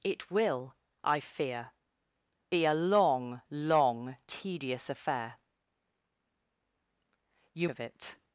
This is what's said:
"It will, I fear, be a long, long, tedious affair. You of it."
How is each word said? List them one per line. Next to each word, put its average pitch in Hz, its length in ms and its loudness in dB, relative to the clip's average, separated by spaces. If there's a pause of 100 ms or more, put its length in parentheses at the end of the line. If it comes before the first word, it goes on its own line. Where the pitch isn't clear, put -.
"It - 280 -4
will, 156 440 0 (280)
I 147 160 2
fear, 123 520 -6 (800)
be 170 160 2
a 151 80 6
long, 156 760 2
long, 139 680 2 (100)
tedious 135 640 -6
affair. 123 460 -4 (2250)
You 170 160 -2
of 131 120 -6
it." - 380 -10 (160)